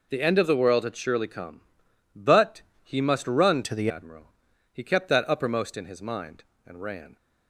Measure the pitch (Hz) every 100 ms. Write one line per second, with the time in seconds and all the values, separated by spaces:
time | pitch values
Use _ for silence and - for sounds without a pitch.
0 | _ 131 156 190 160 135 127 120 113 -
1 | - 120 110 - 85 78 _ _ _ _
2 | _ 104 101 185 214 - _ _ _ 135
3 | 139 139 - 127 190 151 110 110 107 80
4 | 80 80 78 _ _ _ _ - 120 185
5 | 185 135 - 156 123 117 107 - 90 90
6 | 104 110 80 - _ _ - 87 101 95
7 | 71 - _ _